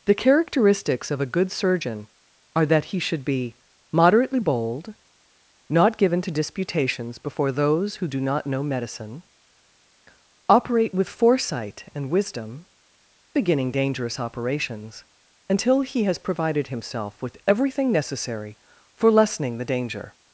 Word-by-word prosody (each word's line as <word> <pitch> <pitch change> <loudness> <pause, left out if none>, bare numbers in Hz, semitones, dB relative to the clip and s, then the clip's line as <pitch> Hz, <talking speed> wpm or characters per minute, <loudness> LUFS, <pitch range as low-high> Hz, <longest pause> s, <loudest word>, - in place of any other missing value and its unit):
The 205 - +5
characteristics 225 - +3
of 140 -1 -2
a 140 - -1
good 180 +8 0
surgeon 155 - -1 0.5
are 160 0 +4
that 155 0 +3
he 195 - -5
should 165 -4 -2
be 125 -4 -3 0.4
moderately 220 +11 +5
bold, 135 - -2 0.8
not 205 +8 +4
given 180 -4 +3
to 185 0 -6
disputations 150 -7 -3
before 145 -1 -2
those 150 +9 0
who 180 - -4
do 135 -3 -4
not 140 +2 -2
know 135 0 -2
medicine, 120 0 -6 1.3
operate 230 -4 +4
with 190 0 0
foresight 230 - +1
and 140 -1 -7
wisdom, 150 - -3 0.7
beginning 155 - +1
dangerous 135 -3 -2
operations 120 -2 -5 0.4
until 240 +8 +3
he 260 -4 -2
has 185 -3 0
provided 160 -6 -2
himself 115 -4 -8
with 125 -2 -8
everything 265 +4 +2
necessary 115 - -3 0.4
for 225 -1 +5
lessening 160 - +3
the 125 - -5
danger. 125 -4 -5
150 Hz, 130 wpm, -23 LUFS, 125-200 Hz, 1.3 s, The